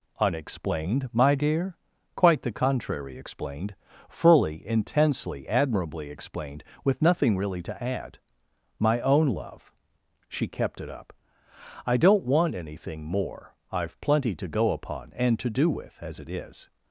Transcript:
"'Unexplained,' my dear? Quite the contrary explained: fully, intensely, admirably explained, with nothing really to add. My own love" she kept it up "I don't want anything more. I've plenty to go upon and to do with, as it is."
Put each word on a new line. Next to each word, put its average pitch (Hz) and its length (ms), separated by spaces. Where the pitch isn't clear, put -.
"'Unexplained,' 95 920
my 131 220
dear? 156 420
Quite 165 260
the 120 100
contrary 82 680
explained: 73 560
fully, 98 560
intensely, 113 800
admirably 90 640
explained, 73 540
with 135 200
nothing 156 340
really 95 240
to 98 220
add. 95 340
My 113 220
own 143 260
love" - 440
she - 200
kept - 340
it 73 80
up 62 240
"I 123 120
don't 180 280
want 147 300
anything 78 480
more. 78 500
I've 87 300
plenty 139 360
to 92 100
go 107 240
upon 71 440
and 120 220
to 120 140
do 135 180
with, - 320
as 80 180
it 76 120
is." - 360